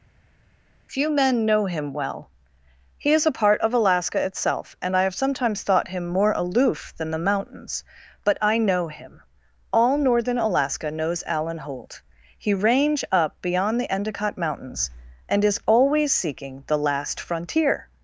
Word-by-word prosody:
"Few 285 +3 0
men 265 -6 +2
know 215 -1 +3
him 150 -6 -4
well. 140 -1 -6 0.7
He 295 - +1
is 310 0 +5
a 315 - +4
part 210 -5 +3
of 220 - +1
Alaska 190 -7 +2
itself, 190 - -3
and 185 +1 -1
I 185 - +4
have 190 -1 -1
sometimes 250 -3 -1
thought 190 -2 +2
him 180 -1 -5
more 195 +4 +2
aloof 235 +10 0
than 160 -1 -5
the 165 +4 -2
mountains. 200 -1 -3 0.4
But 205 -1 +2
I 210 +2 +3
know 185 -6 +1
him. 155 - -15 0.5
All 245 +5 +4
northern 245 -3 +2
Alaska 155 - 0
knows 160 +2 -3
Alan 165 0 -2
Holt. 135 -3 -11 0.3
He 205 - 0
range 265 +9 +2
up 165 -5 +1
beyond 190 +6 0
the 245 - -4
Endicott 205 +1 -2
Mountains 155 - -3 0.4
and 200 +1 +2
is 205 -1 +2
always 275 +6 +4
seeking 140 -4 -2
the 150 - +1
last 145 -1 -1
frontier." 175 - -1
200 Hz, 155 wpm, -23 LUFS, 165-235 Hz, 0.7 s, is